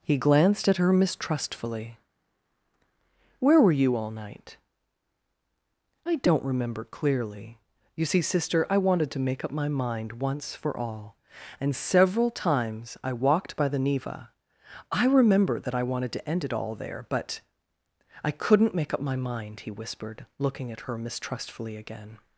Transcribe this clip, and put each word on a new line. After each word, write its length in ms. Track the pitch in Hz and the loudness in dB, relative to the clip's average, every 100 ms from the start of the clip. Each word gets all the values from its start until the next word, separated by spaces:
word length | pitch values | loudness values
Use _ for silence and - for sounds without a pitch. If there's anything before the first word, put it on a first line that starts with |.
He 140 | - 143 | 0 2
glanced 500 | 147 147 180 202 - | 6 6 6 4 2
at 100 | 190 | 4
her 140 | 180 | 4
mistrustfully. 1040 | 185 190 - - 151 - - 117 113 113 113 _ _ _ _ _ _ _ _ _ _ _ _ _ _ | 4 2 -2 -4 -4 -4 -6 -6 -6 -8 -14 _ _ _ _ _ _ _ _ _ _ _ _ _ _
"Where 220 | 262 320 | 6 8
were 100 | 214 | 8
you 240 | 143 135 | 6 4
all 140 | 120 107 | 2 -2
night?" 480 | 110 104 - - - _ _ _ _ _ _ _ _ _ _ _ _ _ _ | -6 -10 -14 -18 -20 _ _ _ _ _ _ _ _ _ _ _ _ _ _
"I 100 | 330 | -2
don't 280 | 330 185 156 | 0 2 2
remember 420 | 135 131 120 110 | 0 -2 -2 -6
clearly. 760 | 117 - 147 131 110 104 110 117 _ _ _ | -10 -2 0 0 -4 -8 -14 -18 _ _ _
You 100 | - | -6
see, 180 | 160 180 | 0 0
sister, 440 | - 180 - 165 - | 2 -2 0 0 2
I 80 | 202 | 2
wanted 340 | 190 180 147 | 2 2 0
to 80 | 135 | -2
make 240 | 131 131 | -2 -2
up 80 | - | -4
my 160 | 151 147 | -4 -2
mind 460 | 143 123 113 110 117 | -2 -2 -4 -6 -4
once 340 | 135 143 - | -4 -4 -8
for 220 | - 156 - | -6 -6 -4
all, 400 | 117 110 107 _ _ - - - | -6 -8 -14 _ _ -20 -20 -4
and 160 | 139 | -4
several 560 | 131 - 180 185 208 240 | -4 2 4 6 4 -2
times 680 | - 175 139 113 110 117 - | 0 0 2 0 -6 -12 -8
I 80 | 131 | -6
walked 460 | 123 131 170 - - | 0 2 2 0 -2
by 100 | 143 | 0
the 120 | 135 | 2
Neva, 520 | 135 139 - - - _ _ _ - - - | 0 0 -4 -10 -14 _ _ _ -20 -20 -6
I 160 | 180 247 | 0 4
remember 520 | 269 233 196 185 117 | 6 6 6 4 0
that 140 | - | -2
I 100 | 123 | -2
wanted 300 | 123 127 127 | -2 -2 -2
to 160 | - - | -4 -4
end 160 | 175 | -2
it 80 | 147 | -2
all 220 | 113 107 | -4 -4
there, 320 | 110 110 92 113 | -6 -8 -10 -4
but... 320 | 131 - - _ _ _ _ _ _ _ - | -4 -4 -12 _ _ _ _ _ _ _ -6
I 80 | - | -6
couldn't 440 | - - 214 220 | -4 4 6 6
make 180 | 180 151 | 2 -2
up 80 | - | -4
my 140 | 143 | -2
mind," 460 | 131 127 117 107 107 | -4 -4 -6 -8 -10
he 100 | - | -10
whispered, 560 | 104 110 - 110 110 117 _ | -10 -10 -10 -12 -12 -18 _
looking 340 | 139 135 123 | -4 -4 -10
at 100 | 113 | -8
her 160 | - 117 | -8 -6
mistrustfully 800 | 117 - - 127 - - 113 | -6 -8 -8 -8 -8 -10 -10
again. 440 | 107 110 110 107 110 _ | -10 -12 -12 -12 -18 _